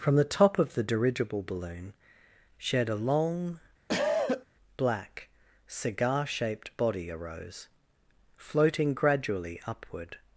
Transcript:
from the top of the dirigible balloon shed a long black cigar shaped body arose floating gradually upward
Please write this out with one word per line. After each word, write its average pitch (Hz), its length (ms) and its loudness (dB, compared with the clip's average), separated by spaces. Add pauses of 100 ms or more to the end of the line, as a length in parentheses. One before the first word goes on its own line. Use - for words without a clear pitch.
from 143 140 4
the 143 180 4
top 202 240 6
of 156 160 2
the 123 80 -2
dirigible 110 600 0
balloon 90 500 -8 (640)
shed 120 320 0
a 110 60 0
long 165 640 0 (1160)
black 113 540 -2 (360)
cigar 131 640 -2
shaped - 480 -6
body 95 340 0
arose 82 600 -10 (640)
floating 151 580 2
gradually 107 720 0
upward - 520 -10 (200)